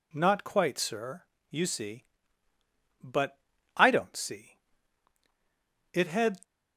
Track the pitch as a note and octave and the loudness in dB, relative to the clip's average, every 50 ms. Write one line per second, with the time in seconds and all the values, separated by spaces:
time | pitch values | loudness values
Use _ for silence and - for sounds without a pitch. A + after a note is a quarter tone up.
0 | _ _ - D3 E3 F#3+ G3+ F#3+ - - - - F3+ D3 A2+ - - - B2 G#2 | _ _ -4 2 2 2 2 2 -4 -2 0 2 2 2 0 -4 -6 -6 -6 -8
1 | A2+ B2+ D3 F3+ _ _ _ _ _ _ - C#3+ F3+ E3+ - - A2 G#2 A2 B2+ | -10 -10 -12 -14 _ _ _ _ _ _ -4 -4 -2 -2 -2 -6 -6 -8 -10 -12
2 | _ _ _ _ _ _ _ _ _ _ _ _ _ _ _ _ _ _ _ _ | _ _ _ _ _ _ _ _ _ _ _ _ _ _ _ _ _ _ _ _
3 | - C3 - C#3+ C#3 - - _ _ _ _ _ _ _ _ - G3 B3+ B3 C3+ | -20 -2 0 0 0 0 -4 _ _ _ _ _ _ _ _ 6 6 6 6 2
4 | - - - - - - A#2 G2 - - _ _ _ _ _ _ _ _ _ _ | -2 -4 -10 -10 -10 -10 -10 -14 -16 -20 _ _ _ _ _ _ _ _ _ _
5 | _ _ _ _ _ _ _ _ _ _ _ _ _ _ _ _ _ _ - F3 | _ _ _ _ _ _ _ _ _ _ _ _ _ _ _ _ _ _ -2 -2
6 | F3+ D#3+ D#3+ A3 A#3 A3+ G3 - - _ _ _ _ _ _ | -2 0 0 0 0 0 -2 -4 -16 _ _ _ _ _ _